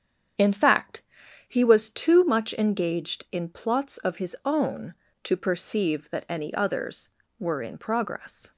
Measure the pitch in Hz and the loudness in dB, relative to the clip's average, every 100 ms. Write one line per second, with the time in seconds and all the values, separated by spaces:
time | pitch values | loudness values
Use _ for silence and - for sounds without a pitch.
0 | _ _ _ - 202 202 285 - - - | _ _ _ 2 2 4 4 4 0 -20
1 | _ _ - - _ 247 240 214 - - | _ _ -20 -20 _ 2 6 6 4 -2
2 | - 349 349 226 220 - 214 202 170 170 | 6 6 6 2 -2 -2 0 0 -2 -2
3 | 165 - - 175 170 - 226 247 277 - | -6 -10 -8 -6 -6 -6 -2 -2 -2 -4
4 | 190 - 180 - 269 302 247 - - - | -4 -4 -8 -4 -2 0 -2 -4 -12 -16
5 | _ _ - 185 196 175 - 214 180 156 | _ _ -4 -2 0 -2 -2 0 0 -2
6 | - 165 - 170 151 - 202 147 - - | -4 -8 -6 -6 -4 -2 -2 -2 -4 -8
7 | - _ _ _ 170 147 117 - - 233 | -10 _ _ _ -4 -4 -6 -10 -4 -4
8 | - - - - - | -4 -8 -10 -12 -12